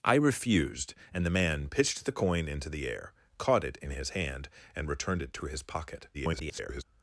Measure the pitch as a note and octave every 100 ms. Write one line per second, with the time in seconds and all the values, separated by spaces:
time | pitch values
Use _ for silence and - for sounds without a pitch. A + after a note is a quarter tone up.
0 | - C3+ D3 B2 A#2+ G2 C#2 - - -
1 | - F2+ F2 F#2 E2+ D2 C#2+ - C#3+ -
2 | - - F#2+ E2+ D#2 D2 D#2 D2+ C2 G1+
3 | G1+ _ _ - - B2 C2 - D2 C#2
4 | C2 F#2+ D2 C2 C#2 - - - D2 C#2+
5 | - F2+ B1+ - C#2 D2+ - E2+ E2+ -
6 | - C#2+ C2 E2 D2+ - - C#2 - _